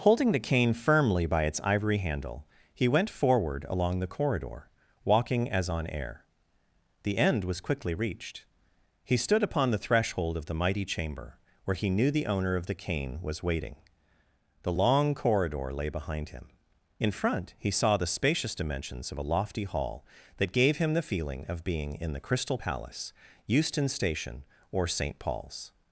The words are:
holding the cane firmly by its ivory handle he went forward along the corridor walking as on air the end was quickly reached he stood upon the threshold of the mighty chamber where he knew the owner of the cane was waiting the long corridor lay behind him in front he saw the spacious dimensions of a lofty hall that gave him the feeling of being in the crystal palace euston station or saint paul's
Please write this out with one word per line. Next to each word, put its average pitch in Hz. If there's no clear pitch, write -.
holding 233
the 135
cane 120
firmly 117
by 80
its 76
ivory 104
handle 69
he 123
went 160
forward 98
along 90
the 92
corridor 69
walking 120
as 92
on 82
air 65
the 101
end 131
was 90
quickly 135
reached 104
he -
stood 214
upon 139
the 110
threshold 92
of 76
the 80
mighty 95
chamber 73
where 95
he 98
knew 110
the 147
owner 92
of 90
the 98
cane 71
was 78
waiting 80
the 90
long 131
corridor 78
lay 73
behind 78
him 62
in 107
front 120
he 104
saw 107
the 87
spacious -
dimensions 67
of 69
a 73
lofty 98
hall 64
that 98
gave 147
him 156
the 165
feeling 73
of 85
being 76
in 82
the 69
crystal -
palace -
euston 143
station 78
or 90
saint -
paul's -